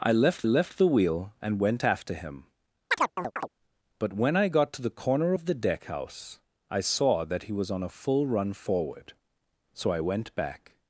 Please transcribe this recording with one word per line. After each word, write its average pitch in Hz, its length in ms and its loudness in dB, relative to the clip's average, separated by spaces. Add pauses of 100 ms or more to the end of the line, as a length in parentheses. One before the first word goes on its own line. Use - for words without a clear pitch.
I 117 100 4
left 120 340 4
left 127 340 2
the 190 80 6
wheel 95 440 2 (120)
and 107 180 -2
went 113 240 2
after 98 300 0
him, 73 300 -10 (1500)
but 101 140 -2
when 127 240 2
I 202 100 4
got 156 260 2
to - 80 -12
the 120 140 -4
corner 151 380 0
of 170 160 -2
the 175 80 0
deck 104 300 -2
house - 540 -10 (300)
I 98 120 0
saw 98 440 2
that 87 200 -4
he 107 80 -8
was 101 180 -4
on 92 120 -2
a 90 60 -6
full 139 380 -2
run 101 260 -2
forward, - 600 -4 (580)
so - 160 -4
I 85 120 0
went 98 340 -4
back. - 400 -8 (160)